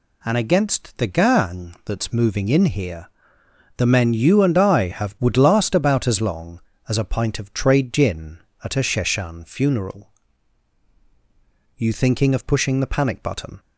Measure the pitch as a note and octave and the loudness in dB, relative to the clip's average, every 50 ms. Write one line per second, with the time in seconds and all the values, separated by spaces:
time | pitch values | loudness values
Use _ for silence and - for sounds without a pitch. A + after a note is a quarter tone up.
0 | _ _ _ _ _ A#2 A#2 A#2+ A2+ A2+ F3 F#3+ G#3+ G#3 - - - - - - | _ _ _ _ _ -4 -2 -2 0 2 2 0 2 -2 -4 -8 -10 -16 -6 -6
1 | A#2+ F#2+ - E3+ G3 A#3+ C4 A3 A2+ F2 F2+ F2+ F2 F2 F2 - _ - G#2 F#2 | -6 -2 0 2 2 4 4 2 0 0 -6 -10 -12 -12 -16 -14 _ -8 -6 -6
2 | - - - A#2 A#2 A2+ - G#2 G2 G2+ C3 E3+ G3+ D#3 F#2+ G#2+ F#2 F2+ E2+ E2+ | -6 -4 0 0 0 2 0 -2 -2 2 2 2 2 2 0 -2 -6 -6 -8 -12
3 | E2+ - _ _ _ _ _ _ _ _ _ _ _ _ _ - B2 A#2+ B2+ B2 | -14 -18 _ _ _ _ _ _ _ _ _ _ _ _ _ 0 2 4 4 4
4 | A#2+ A#2 A#2 A2+ A#2+ D#3 G3+ G#3 G3 F3+ D#3 F3+ G3 G#3 F3+ B2 F#2+ F2+ F2 - | 4 2 0 2 4 4 4 6 4 4 4 4 4 4 4 2 0 -2 -4 -6
5 | G#2 G2+ - _ A#2+ A#2+ A2 B2+ C#3 D3+ G3 A3 F#3 - - F3 C#3+ D3 C#3 C3 | -8 -8 -4 _ 0 2 4 6 4 6 4 4 2 2 0 2 2 2 0 2
6 | - B2 A2+ G2+ A2 G2+ E2 D#2+ E2 E2+ F2 F2 _ _ _ _ _ - G#2+ A2+ | 0 -2 -2 0 -2 -4 -4 -6 -12 -14 -16 -18 _ _ _ _ _ -6 -4 -4
7 | G#2+ - - C#3+ C#3+ C#3+ G#2 - G2+ - _ - - C3+ C3+ C#3 C3 A#2+ - D3 | -2 -2 -2 0 0 -2 -4 -6 -12 -10 _ 0 2 4 4 2 2 -2 0 0
8 | C#3+ A2+ E2+ D#2+ D#2+ D#2 D#2+ - _ _ _ _ - - - C3+ B2+ - - A2+ | 0 0 0 -6 -12 -14 -16 -20 _ _ _ _ -10 -6 -4 -4 -4 -2 -4 -4
9 | F2+ - - - F#2 E2 E2 E2+ E2 - - - C3+ C#3+ C#3 A2 F#2+ F#2 - G2+ | -4 -4 -4 -6 -8 -10 -12 -16 -16 -16 -4 -2 0 0 0 -2 -4 -6 -12 -14
10 | G#2 _ _ _ _ _ _ _ _ _ _ _ _ _ _ _ _ _ _ _ | -20 _ _ _ _ _ _ _ _ _ _ _ _ _ _ _ _ _ _ _
11 | _ _ _ _ _ _ _ _ _ _ _ _ _ _ _ _ A#2 A2+ A2 - | _ _ _ _ _ _ _ _ _ _ _ _ _ _ _ _ -2 -2 0 0
12 | - B2+ B2 - C#3+ C3+ C3+ B2 - - C#3+ C3+ - C#3+ C3 C3+ C3+ - - - | 0 0 2 2 2 0 0 -2 0 -2 -2 0 0 -2 -2 -2 -2 -2 -2 -2
13 | C#3+ B2 F2+ - _ F#2 F#2 - - - - G2 _ _ _ | -2 -2 -4 -4 _ -10 -10 -8 -12 -14 -16 -18 _ _ _